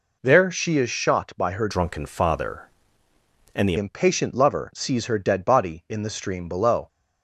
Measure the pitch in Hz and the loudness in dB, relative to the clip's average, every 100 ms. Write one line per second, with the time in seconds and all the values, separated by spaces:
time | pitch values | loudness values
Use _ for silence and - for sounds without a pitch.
0 | _ _ 120 160 185 175 175 151 120 - | _ _ 6 6 6 -2 0 0 0 0
1 | - 120 92 - 90 92 107 95 85 - | 0 0 -2 -4 -4 -2 -2 0 -2 -4
2 | 73 - 85 73 57 50 - _ _ _ | -10 0 0 0 -4 -8 -18 _ _ _
3 | _ _ _ _ _ - 101 85 101 - | _ _ _ _ _ -2 0 0 -2 0
4 | 185 170 127 113 139 87 64 - - 123 | 0 0 -4 2 2 2 -8 -10 -4 -4
5 | - 107 104 98 92 127 92 80 _ 110 | -2 -2 0 0 4 2 2 -10 _ -8
6 | 104 - - 92 85 90 117 92 78 _ | -6 -8 -8 -8 -6 0 0 0 -4 _
7 | _ _ | _ _